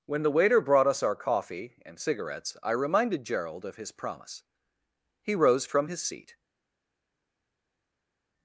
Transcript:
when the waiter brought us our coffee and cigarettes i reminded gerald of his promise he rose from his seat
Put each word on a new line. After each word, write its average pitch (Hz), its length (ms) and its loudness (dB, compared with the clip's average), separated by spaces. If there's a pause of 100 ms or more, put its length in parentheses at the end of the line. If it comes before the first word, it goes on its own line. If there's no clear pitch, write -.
when 151 160 -2
the 151 80 4
waiter 202 300 4
brought 135 260 6
us 131 160 0
our 104 120 0
coffee 101 680 -4
and 85 160 -18
cigarettes 85 640 -6
i 110 80 -2
reminded 156 520 0
gerald 92 420 -6
of 95 100 -10
his 104 160 -12
promise - 520 -12 (800)
he 208 140 -4
rose 139 320 4
from 147 220 0
his 175 140 -8
seat - 340 -10 (2000)